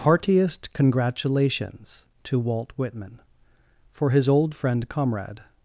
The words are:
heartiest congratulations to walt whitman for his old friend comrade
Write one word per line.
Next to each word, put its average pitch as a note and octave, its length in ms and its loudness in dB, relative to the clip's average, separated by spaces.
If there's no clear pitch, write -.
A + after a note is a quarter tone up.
heartiest F#3 680 2
congratulations B2+ 1300 -2
to C3 160 -2
walt A#2 380 -4
whitman A#2 440 -8
for C#3+ 200 -2
his C3+ 180 4
old D3+ 260 2
friend A#2+ 380 -2
comrade G#2+ 500 -4